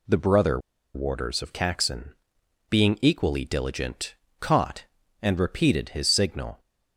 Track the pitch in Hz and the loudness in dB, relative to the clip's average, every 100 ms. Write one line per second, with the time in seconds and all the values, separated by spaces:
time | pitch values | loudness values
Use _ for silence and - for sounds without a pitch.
0 | - 98 95 101 82 64 - _ _ 67 | 0 0 4 4 4 -2 -6 _ _ -6
1 | 69 62 60 - 64 - 90 87 - 62 | -6 -4 -6 -6 -10 -4 -4 -2 -4 -4
2 | 73 _ _ _ _ _ _ 110 104 101 | -14 _ _ _ _ _ _ 4 4 4
3 | 139 170 80 71 65 71 65 - 65 - | 2 2 -2 -2 -4 -4 -4 -4 -6 -6
4 | - _ _ _ - 151 - - - _ | -14 _ _ _ 0 0 0 -8 -20 _
5 | _ _ 104 90 90 - 160 76 58 73 | _ _ -2 0 0 2 2 2 -4 -4
6 | 71 - 98 - 58 - _ _ _ | 0 2 0 -2 -10 -12 _ _ _